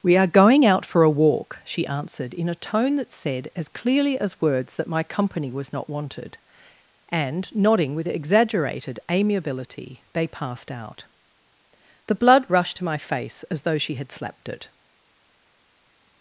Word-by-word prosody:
We 180 -1 +6
are 190 0 +5
going 210 - +8
out 190 -3 +5
for 165 - +4
a 155 -1 +6
walk," 150 0 +1
she 170 - -4
answered 140 -3 -6
in 170 0 -4
a 170 - -4
tone 230 +10 -1
that 270 -4 -4
said 140 0 -5
as 165 -5 -7
clearly 275 +2 0
as 205 -6 -5
words 135 -5 0
that 160 - -4
my 160 -1 -1
company 170 -6 -3
was 135 +1 -8
not - - -7
wanted. 145 -2 -9 0.7
And, 165 +3 -3
nodding 200 - +3
with 165 +3 -5
exaggerated 175 - 0
amiability, 155 -10 -3
they 165 -1 0
passed 140 -5 -9
out 115 -5 -13 1.0
The 215 - +1
blood 255 +4 +6
rushed 180 0 +2
to 180 - -6
my 155 -2 -2
face 145 - -6
as 160 -6 -4
though 160 -2 0
she 150 +1 -2
had 135 +1 -10
slapped - - -10
it. - - -11
165 Hz, 165 wpm, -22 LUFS, 145-200 Hz, 1.0 s, going